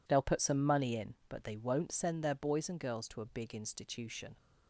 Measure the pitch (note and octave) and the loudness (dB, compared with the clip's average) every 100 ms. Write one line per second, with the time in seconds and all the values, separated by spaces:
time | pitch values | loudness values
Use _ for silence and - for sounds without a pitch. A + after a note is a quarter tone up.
0 | - C#3 - D#3+ - C#3 C#3+ C#3+ B2+ A2+ | 6 4 6 2 4 4 4 4 2 -2
1 | G2+ - - C3+ A#2 G#2+ A#2+ C3+ F3 - | -4 -12 -12 -8 -8 -6 0 0 0 -2
2 | F3 E3 D3+ C#3+ D3 D3+ D#3+ E3+ C#3 A2+ | -2 0 0 0 0 0 0 -4 -4 -4
3 | A2 - G#2+ - A2+ A2+ G#2+ - - - | -6 -8 -8 -6 -6 -6 -8 -10 -8 -8
4 | A#2 - G#2+ - _ _ | -8 -8 -10 -14 _ _